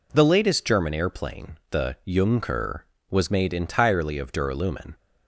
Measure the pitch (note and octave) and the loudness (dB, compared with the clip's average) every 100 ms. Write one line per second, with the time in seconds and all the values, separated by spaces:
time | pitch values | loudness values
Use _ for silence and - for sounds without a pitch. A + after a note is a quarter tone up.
0 | _ D#3 D3+ F#3 G#3+ - - G#2 D#2+ D2+ | _ 4 6 6 4 0 2 2 2 -2
1 | F2+ - C#2+ - - - _ D#2 B1+ - | -4 -4 -8 -8 -14 -18 _ -4 -4 -6
2 | - F2+ G2 A#2+ - A#1+ G#1 - _ _ | -2 2 2 2 0 -4 -4 -10 _ _
3 | _ F#2+ F2 G2 F#2 F2 E2+ - A#2+ F#2 | _ -2 0 0 0 -2 -2 2 2 2
4 | D2+ D2 C#2 - C#2 C2+ F#2 C2 - - | 0 -4 -6 -4 -4 -2 -4 -6 -12 -18
5 | _ _ | _ _